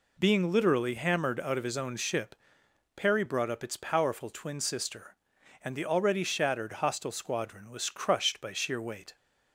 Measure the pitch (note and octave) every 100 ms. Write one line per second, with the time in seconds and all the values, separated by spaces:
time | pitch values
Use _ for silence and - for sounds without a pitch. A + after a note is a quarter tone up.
0 | _ - F#3+ G#3 F3 G3+ G#3 B2+ B2 A#2
1 | D#3+ F3+ C#3 A#2+ C#3+ C3 A#2+ B2+ C3 A#2+
2 | - D#3+ G#2+ - _ _ _ _ _ -
3 | G3+ G#3+ G3 B2+ A#2 A#2 B2 - - D#3+
4 | D3+ A#2 A2+ - D3+ D3 - B2+ - A2+
5 | - _ _ _ - - - C3 D#3 E3+
6 | G3+ F#3+ F3+ - C#3+ A#2+ A2 - D3 -
7 | C3 - - A#2 A2 G2 G#2+ A#2+ - -
8 | - F3+ - - A2 G2 - B2 A2+ G#2
9 | F#2+ - _ _ _